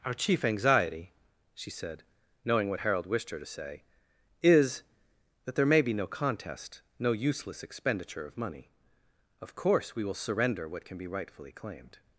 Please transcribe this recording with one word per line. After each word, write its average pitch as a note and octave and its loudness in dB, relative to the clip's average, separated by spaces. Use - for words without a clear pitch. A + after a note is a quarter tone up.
"Our B2 -4
chief - 2
anxiety," G2+ 4
she - -12
said, E2 -8
knowing A2+ 2
what F#2+ -2
Harold F#2 2
wished G#2+ -2
her D#2 -6
to C#2+ -10
say, D2 -12
"is, D#3 6
that B2+ -6
there C#3 4
may D#3 6
be A#2+ 0
no G2 -2
contest, - -6
no B2 0
useless A2 -4
expenditure F2+ -6
of C#2+ -12
money. E2+ -8
Of - -16
course - 0
we A2 -2
will G2 -4
surrender G2+ -2
what E2+ -8
can F#2 -12
be F2+ -8
rightfully E2+ -10
claimed." C#2 -14